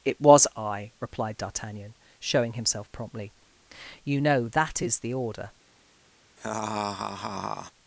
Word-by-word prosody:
"It 135 - -3
was 145 -1 +11
I," 105 0 -8
replied 110 -2 -7
D'Artagnan, 105 +1 -9 0.3
showing 115 -1 0
himself 110 -3 -2
promptly. 110 -3 -13 0.7
"You 140 -1 -2
know 140 -5 +2
that 155 +7 -1
is 115 - +2
the 120 +2 -7
order." 120 -5 -8
115 Hz, 105 wpm, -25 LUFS, 105-130 Hz, 0.7 s, was